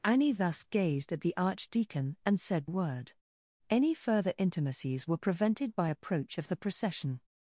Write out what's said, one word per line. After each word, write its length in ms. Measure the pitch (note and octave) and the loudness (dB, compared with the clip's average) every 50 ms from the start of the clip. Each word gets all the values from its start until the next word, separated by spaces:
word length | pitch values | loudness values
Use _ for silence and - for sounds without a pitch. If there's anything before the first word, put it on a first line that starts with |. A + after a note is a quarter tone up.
| - | 2
Annie 280 | G#3 A#3+ C4 D4 D4 | 4 4 4 4 4
thus 320 | A#3+ F#3+ F#3+ F3 D#3+ - - | 2 2 2 0 0 -2 -6
gazed 480 | _ - G#3 F#3+ E3 C#3+ C#3 C#3 - | _ 0 2 2 2 0 0 -2 -4
at 100 | E3+ D3+ | -6 -2
the 140 | - E3+ - | 0 -2 0
Archdeacon 800 | - F3+ F#3+ F#3+ - - - - A#3 A3 _ - C#3+ C3+ C3+ D3+ _ _ | 2 0 0 0 -2 -8 -2 0 -2 -2 _ -2 -4 -4 -4 -6 _ _
and 140 | G3+ G3+ F#3 | 0 2 2
said 320 | - - G3 D#3+ C#3+ | 2 0 0 -2 -2
word. 460 | - F3 F#3+ F3+ D#3 B2+ B2+ B2 - - _ _ _ _ _ _ _ _ _ _ _ | -2 -2 -2 -2 -2 -4 -6 -8 -12 -18 _ _ _ _ _ _ _ _ _ _ _
Any 240 | A3 B3 C#4 D#4+ D#4+ | 2 4 4 2 0
further 400 | - - - A3 G#3+ F#3 F#3+ - | 0 0 2 2 2 2 0 0
intimacies 680 | - G3 F3+ - E3 D3 C3+ C3 - - C3+ C3 C3 - | 2 0 0 2 0 -2 -2 -2 -4 -4 -4 -4 -4 -2
were 120 | - E3 | -2 -4
prevented 580 | D#3+ - G3+ F3+ E3+ G#3 G#3+ A3 - C#4 A3+ - | 0 0 -2 0 2 2 0 2 0 -4 -4 -2
by 140 | - E3+ | -2 0
approach 500 | D#3+ D3+ _ - - G3 D3 - - - | 0 -2 _ -4 -2 -2 -2 -2 -4 -6
of 120 | - D#3 - | -8 -4 -4
the 80 | F3 | -6
procession. 640 | - - G3+ F3+ - - G3 - - - C#3 B2+ C3 _ _ _ _ | -4 -4 -4 -2 -2 -2 -2 -4 -2 -4 -4 -4 -6 _ _ _ _